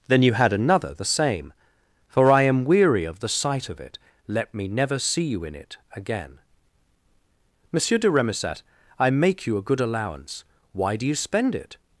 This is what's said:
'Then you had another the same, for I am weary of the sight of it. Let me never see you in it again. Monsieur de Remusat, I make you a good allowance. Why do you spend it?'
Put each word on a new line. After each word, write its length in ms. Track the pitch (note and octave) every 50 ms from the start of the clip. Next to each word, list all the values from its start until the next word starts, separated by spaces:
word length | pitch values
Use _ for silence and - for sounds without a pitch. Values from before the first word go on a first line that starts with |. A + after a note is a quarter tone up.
| _
'Then 140 | - C3 B2
you 120 | B2+ B2+ A2+
had 200 | A2+ B2+ A2 G2+
another 400 | G2 A2+ D3+ F#3+ F3+ - C#2 C#2+
the 120 | - G2
same, 480 | - - - D#3 C#3 G#2+ E2 C#2 C#2+ _ _ _ _ _ _ _ _ _ _ _
for 240 | _ - C3+ C3 C3
I 100 | C3+ C3+ C3+
am 220 | C3+ C3 C3 B2+
weary 400 | C3+ F3+ G3+ G3 E3+ A#2+ F#2+ D#2+
of 140 | D#2+ D#2+ F#2+
the 100 | - G#2+
sight 400 | - - - C#3+ C#3 C3 - -
of 100 | F2+ -
it. 180 | B1+ - - - _ _ _ _ _
Let 260 | - G#2 A2+ A2 _ -
me 140 | G#2 G2
never 320 | G2 G2+ B2 C3+ C3 C#3 C3
see 240 | - - - E3+ E3+
you 200 | D3+ A#2 F2+ E2
in 120 | D#2 D2
it 220 | C#2+ - _ - _ _ _ -
again. 440 | G#2+ G2+ - A2+ G2+ D#2 C#2 C#2 - _ _ _ _ _ _ _ _ _ _ _ _ _ _ _ _ _ _ _ _ _ _ _ _ _ _
Monsieur 260 | - E3 - - A#3
de 120 | A3+ A#3 G#3
Remusat, 520 | D#3 C#3 A#2+ A2+ G2 - - E2+ D#2 - _ _ _ _ _ _ _ -
I 100 | C3 C3
make 380 | C3 C#3 D#3+ F#3 F#3 - -
you 100 | - A2
a 40 | G2+
good 180 | G2 A#2+ C3+ B2+
allowance. 640 | B2+ A2+ A2+ A2+ A2 F#2+ D#2 C#2 C#2 - - - _ _ _ _ _ _ _
Why 220 | F#2 F#2+ G2 G#2+
do 100 | A2 B2
you 100 | C#3 D3
spend 400 | - - - - G#3 B3+ C4+ F3+
it?' 220 | E2+ - _ - _ _ _ _ _